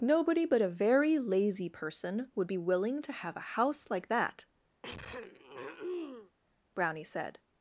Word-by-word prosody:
"Nobody 330 +5 +4
but 255 -8 +4
a - - +3
very 260 - +4
lazy 195 -5 +1
person 190 +12 -4
would 190 -7 -2
be 190 - -3
willing 185 +10 0
to 295 -1 -7
have 170 -11 -7
a - - -8
house 285 +2 +2
like 190 -2 -3
that," 235 +1 0 2.3
Brownie 160 -4 -1
said. - - -7
215 Hz, 135 wpm, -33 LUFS, 185-280 Hz, 2.3 s, Nobody